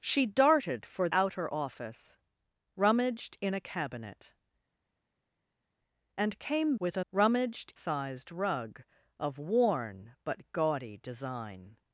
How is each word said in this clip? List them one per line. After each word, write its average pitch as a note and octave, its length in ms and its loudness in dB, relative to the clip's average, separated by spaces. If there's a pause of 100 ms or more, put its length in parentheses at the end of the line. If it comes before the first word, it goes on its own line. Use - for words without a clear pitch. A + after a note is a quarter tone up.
She C#4 220 2
darted C4 580 4
for - 300 -2
outer F#3 420 0
office, - 640 -6 (560)
rummaged A3+ 680 2
in G3 140 0
a G3 60 -2
cabinet, A#2+ 720 -6 (1800)
and G#3 220 -2
came D4+ 420 0
with F3 180 -2
a F#3 140 0
rummaged A3+ 640 2
sized C#3 580 -4
rug D#3 500 -4 (360)
of C#3 180 -4
worn C#3+ 800 0 (100)
but - 160 -4 (120)
gaudy C#3 440 0
design. A2+ 800 -8 (160)